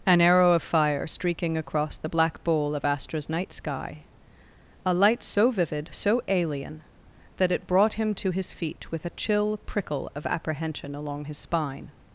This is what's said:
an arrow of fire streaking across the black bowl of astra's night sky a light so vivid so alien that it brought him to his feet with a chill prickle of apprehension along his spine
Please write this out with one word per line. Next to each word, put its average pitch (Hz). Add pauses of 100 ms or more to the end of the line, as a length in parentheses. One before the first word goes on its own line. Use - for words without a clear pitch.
an 175
arrow 175
of 165
fire 151
streaking 165
across 156
the -
black 165
bowl 151
of 143
astra's 143
night 165
sky 151 (840)
a 180
light 202
so 226
vivid 160
so 220
alien 156 (540)
that 180
it -
brought 196
him 214
to 190
his 180
feet -
with 160
a 175
chill 208
prickle 143
of 151
apprehension 156
along 147
his 147
spine 143 (220)